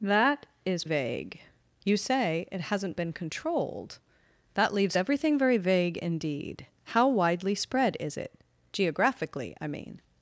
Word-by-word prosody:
That 220 +8 +4 0.2
is 180 -3 -1
vague. 145 -7 -3 0.5
You 205 +1 +4
say 210 -7 0
it 190 -2 -6
hasn't 195 -2 -3
been 170 -2 -3
controlled. 175 - -4 0.6
That - - +3
leaves 200 -3 +2
everything 285 - +2
very 255 -3 +5
vague 180 -2 +2
indeed. 160 -3 -5 0.2
How 235 +3 +5
widely 190 -4 +2
spread 245 0 +1
is 150 - -6
it? - - -8 0.4
Geographically, - - 0
I - - -6
mean." - - -9
190 Hz, 135 wpm, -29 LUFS, 170-235 Hz, 0.6 s, very